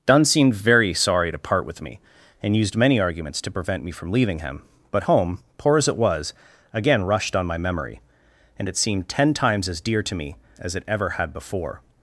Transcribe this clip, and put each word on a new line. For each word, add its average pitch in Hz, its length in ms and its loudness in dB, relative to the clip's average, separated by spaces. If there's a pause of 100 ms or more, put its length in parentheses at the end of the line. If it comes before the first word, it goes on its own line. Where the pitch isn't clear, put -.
Dunn 147 200 8
seemed 135 300 4
very 110 380 4
sorry 87 380 2
to - 60 -8
part - 280 -2
with 78 160 -12
me, 76 180 -12 (420)
and 104 140 0
used 107 200 0
many 120 240 4
arguments 82 420 -4
to 98 100 -8
prevent 92 320 -4
me 85 80 -8
from 85 200 -10
leaving 104 280 0
him. 73 240 -10 (260)
But 104 140 0
home, 90 400 2 (160)
poor 147 200 2
as 147 120 2
it - 80 -2
was, 87 360 0 (400)
again 113 300 2
rushed 101 320 0
on 92 120 0
my 85 100 -4
memory, 85 440 -4 (580)
and 98 100 -4
it 92 80 -8
seemed 98 320 -2
ten 147 240 2
times 104 360 0
as 85 120 -8
dear 110 220 0
to 98 120 -6
me 73 220 -8 (220)
as 107 160 -8
it 95 120 -8
ever 101 240 -2
had 80 220 -4
before. 80 480 -8 (220)